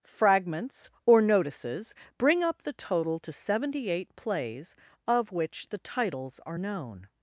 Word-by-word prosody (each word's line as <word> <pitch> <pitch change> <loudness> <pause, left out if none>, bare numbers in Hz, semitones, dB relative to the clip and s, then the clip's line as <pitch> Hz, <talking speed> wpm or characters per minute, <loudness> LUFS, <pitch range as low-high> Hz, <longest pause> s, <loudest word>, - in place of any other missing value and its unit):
Fragments 195 - +2 0.2
or 235 -1 +10
notices 195 - +1 0.2
bring 310 +7 +5
up 335 -1 -1
the 295 - -5
total 165 -7 -1
to 160 - -11
seventy 235 - -2
eight 175 +1 -3
plays 150 - -5 0.3
of 235 -2 +2
which 165 -3 -4
the 205 - -5
titles 150 - -4
are 165 +1 -7
known. 145 - -7
195 Hz, 140 wpm, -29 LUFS, 160-230 Hz, 0.3 s, or